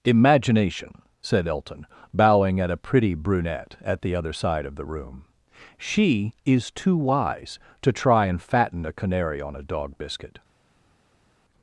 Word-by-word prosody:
Imagination," 120 - +4 0.2
said - - 0
Elton, - - -7 0.3
bowing 100 -3 +5
at 90 -1 -1
a 85 - -3
pretty 110 - +2
brunette 85 0 -4
at - - -4
the 90 -2 -3
other 80 -3 -5
side 80 -2 -2
of 70 0 -12
the - - -10
room." 70 -3 -12 0.5
She 115 - +1
is 130 -4 +2
too 190 -2 0
wise 140 -3 -1 0.2
to - - +3
try 110 -3 +4
and 90 -2 -3
fatten 115 -10 0
a 80 - -8
canary 90 -7 -3
on 70 0 -10
a 70 - -13
dog 70 0 -8
biscuit." - - -11
95 Hz, 150 wpm, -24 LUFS, 80-115 Hz, 0.5 s, bowing